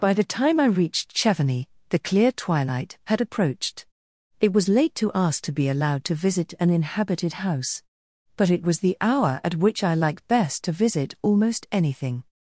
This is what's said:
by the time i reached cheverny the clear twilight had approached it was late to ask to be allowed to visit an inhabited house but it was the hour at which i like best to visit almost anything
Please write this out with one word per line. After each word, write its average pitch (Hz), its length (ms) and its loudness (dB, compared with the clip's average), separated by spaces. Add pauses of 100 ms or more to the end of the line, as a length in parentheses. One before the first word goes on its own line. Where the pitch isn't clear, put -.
by 196 140 2
the 208 80 2
time 311 360 0
i 285 60 4
reached 180 480 0
cheverny 139 540 0 (220)
the 170 100 0
clear 220 320 2
twilight 135 720 -4
had 214 180 -2
approached - 640 -4 (540)
it 208 120 2
was 185 160 2
late 247 280 2
to 214 180 -2
ask 180 300 0
to - 80 -6
be 139 180 0
allowed 143 360 -2
to 170 100 -2
visit 185 440 -2
an 175 120 2
inhabited 175 640 -2
house 170 500 -6 (560)
but 190 120 2
it 175 140 2
was 170 160 0
the 185 220 2
hour 202 420 0
at 170 120 -2
which 208 280 0
i 165 120 2
like 156 300 -2
best 226 400 0
to 170 140 -4
visit 175 440 0
almost 208 480 2
anything 135 540 -2 (160)